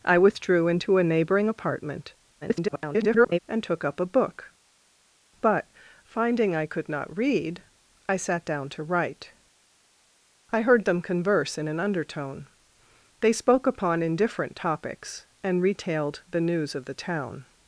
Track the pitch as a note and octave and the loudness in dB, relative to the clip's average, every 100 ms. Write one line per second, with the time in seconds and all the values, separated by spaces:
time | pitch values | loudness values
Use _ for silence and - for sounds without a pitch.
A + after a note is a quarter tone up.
0 | - F3 G3 - - F3 E3 F3 - F#3 | 4 6 6 4 2 4 4 2 4 4
1 | E3+ D#3+ E3 G3 G#3+ A3 E3 C#3 D3 D3+ | 4 2 4 2 2 -2 -4 -4 -6 -10
2 | - _ _ _ D3+ D3+ F#3 - D3+ F#3 | -12 _ _ _ -4 -2 -2 -4 -4 0
3 | G#3 A3+ A#3+ F3 - A3+ - E3 D3 - | 2 4 4 2 -2 -6 -2 -2 -2 -2
4 | F3+ - - - - _ _ _ _ _ | 0 2 0 -4 -20 _ _ _ _ _
5 | _ _ _ _ A3 F3+ - - - - | _ _ _ _ 2 2 -2 -20 -20 -20
6 | _ A3+ A#3 A#3+ G#3 E3 D#3 E3+ D#3 D3 | _ -2 0 2 2 0 -2 -6 -4 -6
7 | - E3 C4+ G#3 D#3 F3 _ _ _ _ | -6 -2 0 0 -2 -8 _ _ _ _
8 | - F#3+ - E3+ - D3 C3+ - D#3 F3 | -4 -4 -2 -4 -2 -6 -6 -10 -2 0
9 | C#3 D3+ - _ _ _ _ _ _ _ | -2 -6 -18 _ _ _ _ _ _ _
10 | _ _ _ _ _ A3+ A#3 A#3+ G3 F3 | _ _ _ _ _ 0 4 4 4 0
11 | F3 F3 F3+ G3 C#3+ - D3+ D#3 G3+ F#3 | 0 -2 2 2 0 -4 -4 -2 -2 -2
12 | D3 D#3+ C#3 C#3 C#3 _ _ _ _ _ | -4 -8 -10 -12 -16 _ _ _ _ _
13 | _ _ A3 A3+ - B3+ C4 B3+ F3+ E3 | _ _ 0 2 4 4 2 -2 -2 0
14 | E3 E3 A3+ - D3+ - F3+ D#3 - - | 0 0 0 -2 -8 -4 -4 -4 -6 -12
15 | - - _ _ G3 F3+ F#3 G3 - D#3 | -14 -16 _ _ -2 2 0 0 -4 -2
16 | D3 D3+ - F3 E3+ E3+ D3 C#3 B2+ C3 | -4 -6 -6 -2 0 0 -2 -6 -8 -10
17 | - E3 B2 C3 B2+ _ | -6 -6 -6 -10 -16 _